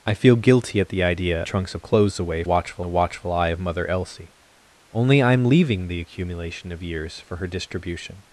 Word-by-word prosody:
I 110 0 0
feel 125 +2 +7
guilty 120 -2 +4
at 95 - 0
the 95 -1 -1
idea 90 -1 0
trunks 95 +1 -4
of - - -9
clothes 105 -3 +2
away 85 -2 -3
watchful 90 0 -2
the 90 - -6
watchful 90 0 -1
eye 85 -1 +1
of 85 +2 -4
Mother 85 -1 -4
Elsie, 90 +1 -6 0.6
only 130 +5 +4
I'm 125 0 +5
leaving 120 - +3
the 90 -1 -6
accumulation 85 0 -9
of 85 +1 -12
years 85 -2 -8
for 90 - -12
her 95 - -6
distribution." 90 0 -9
90 Hz, 195 wpm, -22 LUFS, 85-105 Hz, 0.6 s, feel